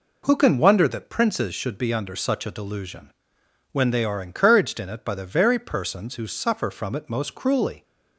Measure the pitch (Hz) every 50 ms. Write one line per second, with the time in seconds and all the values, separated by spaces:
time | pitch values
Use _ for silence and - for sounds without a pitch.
0 | _ _ _ _ - - 285 285 294 220 147 120 143 190 214 202 165 117 113 101
1 | - _ - - 233 220 - - 120 92 - - - 127 104 101 131 113 117 113
2 | 104 92 90 - - - 110 - - 107 92 - 104 101 104 101 95 90 - 76
3 | 73 - _ _ _ _ _ _ _ _ _ _ _ _ _ 139 131 123 117 120
4 | 117 107 104 101 92 90 - - - 214 233 220 147 - - - 98 90 104 113
5 | _ - 101 92 95 90 101 156 196 233 247 233 240 - - 104 90 - - 90
6 | 98 123 - - 113 104 - - - 233 214 - - 101 - - 110 98 110 151
7 | - - 131 127 147 - - - - 262 277 269 208 104 - 147 _ _ _ _
8 | _ _ _